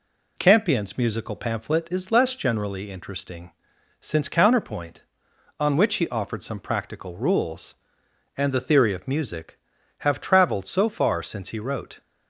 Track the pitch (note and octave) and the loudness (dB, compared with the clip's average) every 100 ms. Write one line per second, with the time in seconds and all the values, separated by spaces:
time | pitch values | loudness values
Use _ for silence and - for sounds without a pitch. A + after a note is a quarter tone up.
0 | _ _ _ _ F3 A3 - A#2+ G2+ - | _ _ _ _ 4 6 4 0 0 0
1 | A#2+ A2 - G#2 A#2 A2+ - D#3 E3 F#3 | 0 0 -4 -4 -4 -4 0 -2 0 -6
2 | F3+ A3+ B3+ - B2+ A2 G#2 F#2+ G2+ F#2 | 2 2 2 0 0 0 -2 -4 -6 -8
3 | - F#2 - F2 F2+ _ _ _ _ _ | -8 -10 -8 -12 -12 _ _ _ _ _
4 | - D#3 - - G3 B3 - G2+ E2+ - | -2 0 2 4 4 4 -2 -8 -8 -14
5 | _ _ _ _ _ _ D3 C#3+ A3 - | _ _ _ _ _ _ 0 2 2 0
6 | E3+ A#2 G2+ G#2 - G#2 - A2 - G#2 | -2 -2 -4 -6 -6 -8 -2 -4 -4 -12
7 | F#2 F2 C3+ F#3 F2 E2 - - _ _ | -10 -4 0 0 -2 -6 -14 -18 _ _
8 | _ _ _ - C#3+ B2+ - D3 A2+ F#2 | _ _ _ -2 0 0 4 4 4 0
9 | - C#3+ C3 E2+ - _ _ _ _ _ | -4 -4 -4 -6 -10 _ _ _ _ _
10 | D3 C#3 - F#3+ E3+ G#2 - F#3 G#3+ - | -2 -2 2 4 4 0 -2 0 0 2
11 | C3 F2 - G2+ F#2+ A2 A#2 C3 - - | 0 0 -4 -8 -6 -6 -4 -6 -8 -18
12 | _ _ | _ _